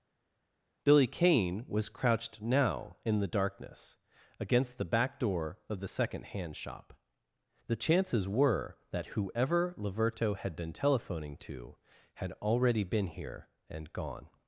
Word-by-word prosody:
Billy 145 -2 +8
Kane 115 - +3
was 105 +1 -1
crouched 115 -2 0
now 115 - +1
in 105 -2 +2
the 100 - 0
darkness 100 +2 -4 0.4
against 125 0 +1
the - - -1
back 125 - +1
door 90 - -1
of 105 -3 -5
the 95 - -5
second - - -2
hand 85 -6 -6
shop. - - -10 0.7
The 115 - +1
chances 120 - +2
were 115 - +2
that - - -6
whoever 130 - +1
Laverto 110 - -1
had 95 -4 -5
been 80 0 -6
telephoning 85 - -1
to - - -11 0.4
had - - -6
already 115 0 +2
been 100 0 0
here 80 - -10 0.2
and 80 -1 -10
gone. - - -7
110 Hz, 135 wpm, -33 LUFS, 95-125 Hz, 0.7 s, Billy